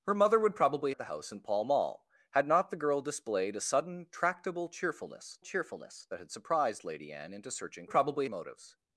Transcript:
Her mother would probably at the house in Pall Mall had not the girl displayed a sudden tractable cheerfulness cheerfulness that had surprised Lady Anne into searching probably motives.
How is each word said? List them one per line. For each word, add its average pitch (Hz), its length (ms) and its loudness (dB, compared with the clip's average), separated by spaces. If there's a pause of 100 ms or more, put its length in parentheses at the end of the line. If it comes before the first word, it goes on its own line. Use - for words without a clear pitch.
Her 202 100 2
mother 208 240 6
would 214 160 4
probably 139 400 2
at 135 80 -4
the 117 80 -8
house 78 280 -8
in 101 100 -10
Pall 107 220 2
Mall 117 420 2 (260)
had 139 160 4
not 175 220 6
the 196 60 -6
girl 143 260 2
displayed 104 540 -2
a 101 40 -4
sudden 170 520 -2
tractable 175 560 -2
cheerfulness - 720 -8
cheerfulness - 680 -8
that 90 100 -8
had 85 120 -16
surprised 139 540 0
Lady 76 260 -8
Anne 76 220 -12
into 104 180 -12
searching 85 380 -12
probably 139 400 2
motives. 87 480 -10 (220)